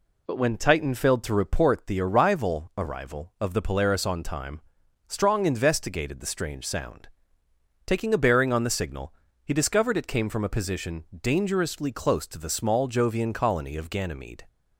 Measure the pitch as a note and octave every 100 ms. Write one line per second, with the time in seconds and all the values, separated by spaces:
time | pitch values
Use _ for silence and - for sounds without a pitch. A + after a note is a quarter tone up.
0 | _ _ - F#2 B2 A#2 C#3+ D#3 C3+ B2
1 | C3+ B2+ - G#2 F#2+ - D#3+ A2+ - F#2+
2 | F#2 A2 F3 F#3+ G2+ D#2 E2 - E2 C2
3 | C2+ D2 D2 _ G2+ G2+ - G2 G2+ G2
4 | G2+ F2 E2 D2 C2+ - - _ _ _
5 | _ - G3+ G#3+ F3+ A#2 C#3 D#3 - E2+
6 | D2 C2 - - D#2+ C#2 - E2+ B1 -
7 | - _ _ _ _ _ _ _ - F#3+
8 | A3 G#3+ C3 B2 C3 A#2+ A#2+ - D#2 C2+
9 | C2+ _ _ _ - D3+ D3 G#3 A#3 F#3+
10 | - A#2+ G#2+ A2 G#2 - F#2+ F2+ F2+ E2
11 | - E2+ B2 D#3 G3+ F#3+ E3+ - C#3+ -
12 | - F2 - E2+ D#2 - A2 A2+ C3 A#2
13 | A#2+ A2+ A2+ A2 A#2+ F2 C#2 D2+ D#2+ G2+
14 | F#2 C#2 A#1+ A#1 - _ _